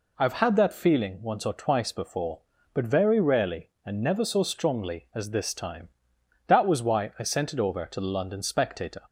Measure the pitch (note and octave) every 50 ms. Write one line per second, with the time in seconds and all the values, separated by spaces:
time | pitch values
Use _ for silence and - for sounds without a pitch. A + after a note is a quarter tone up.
0 | _ _ _ - C3+ B2+ - - A3+ A#3+ G#3 G#3+ G#3 - - - - F3 D#3 B2+
1 | G#2+ F#2+ F#2+ F#2 A2 A2+ G#2+ G2+ - A2+ - - - - C#3+ B2 A#2 - - -
2 | F#2 - - F#2+ E2+ E2 D#2+ - _ _ _ _ _ _ _ D3 B2 A2+ C3+ D#3
3 | G3+ G#3+ A3+ A3+ F3+ C#3+ C3+ A#2+ G2+ F2+ E2+ D#2+ - _ _ _ _ G#2+ G2+ G#2
4 | A2 C#3+ G3 G#3+ A3+ - - G3+ F#3 - - - - D#3+ C3 A#2 G2 F2+ E2+ E2
5 | - _ _ A2+ G2+ G#2 G#2+ G#2+ F#2 - - - - F2+ E2+ E2 F2 - _ _
6 | _ _ _ _ _ _ _ _ _ - F#3 A#3+ G#3+ G3+ E3 B2 A#2 A#2 A2+ G#2+
7 | G2+ A2 - - B2+ - - C#3+ D3 - - C3 G#2+ F#2+ F2 F#2 E2 - - G2+
8 | F#2+ F#2+ F#2+ F#2+ F#2 F#2+ G2 F#2+ G2 - - - C#3 - - - F#2 D#2+ - -
9 | - _